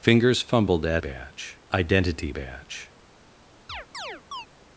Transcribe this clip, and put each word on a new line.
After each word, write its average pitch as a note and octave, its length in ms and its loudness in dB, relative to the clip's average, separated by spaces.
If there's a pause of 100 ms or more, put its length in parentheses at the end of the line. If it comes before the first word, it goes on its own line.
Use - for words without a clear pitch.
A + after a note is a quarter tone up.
Fingers A#2 400 6
fumbled F#2 420 2
at E2 200 0
badge C2+ 640 -8 (120)
identity F2+ 600 0
badge. C2+ 640 -12 (1900)